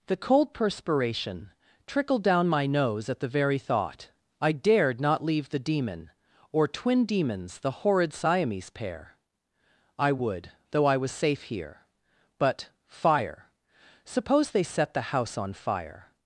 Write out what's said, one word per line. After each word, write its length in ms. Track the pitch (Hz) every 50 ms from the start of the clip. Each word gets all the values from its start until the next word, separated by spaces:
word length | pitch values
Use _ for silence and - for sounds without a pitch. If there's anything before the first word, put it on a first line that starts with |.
| _
The 100 | - 190
cold 360 | - - - 254 285 302 - -
perspiration 960 | - 226 202 - - _ - 156 139 127 117 110 - - - 92 85 101 101 _ _ _ _ _ _ _
trickled 360 | - - 277 277 - 269 233 185
down 240 | 202 180 175 175
my 180 | 175 160 147 139
nose 440 | 139 139 147 139 120 107 107 110 -
at 100 | 127 _
the 80 | -
very 300 | 127 123 147 143 139 139
thought. 520 | 135 - - 127 107 92 78 - - - - _ _ _ _ _ _
I 100 | 147 156
dared 480 | 160 135 - 202 220 214 160 131 123 117
not 240 | 143 147 156 - 143
leave 260 | 160 156 156 139 -
the 100 | - 143
demon, 520 | 123 156 156 147 131 110 90 82 80 78 _ _ _ _ _ _ _ _
or 160 | - 156 156
twin 380 | 143 - - - 247 254 254 240
demons 540 | 196 214 196 165 123 107 92 87 90 - -
the 120 | - 135
horrid 420 | 127 - - 208 202 185 175 160 -
Siamese 560 | - - 160 175 190 170 120 101 95 - -
pair. 460 | _ - 117 95 85 78 71 - _ _ _ _ _ _ _ _ _ _ _ _ _ _ _ _ _
I 140 | - 143 143
would, 400 | 143 127 123 110 95 87 - - - _ _ _
though 140 | - 151 147
I 120 | 139 135
was 140 | 131 131 131
safe 320 | - - - 151 143 - -
here. 380 | - 120 95 78 71 - - _ _ _ _ _ _ _ _ _ _ _ _
But, 300 | 143 135 - - - - _ _ _
fire! 600 | _ - - - 170 156 143 110 80 76 - - _ _ _ _ _ _ _ - - _ _ _
Suppose 480 | - - 254 220 - 262 294 302 -
they 120 | - 208 170
set 300 | - - - 151 - -
the 200 | 139 113 - -
house 240 | 135 120 - -
on 160 | 120 101 95 98
fire? 580 | - - - 104 92 82 76 - 92 - _ _ _ _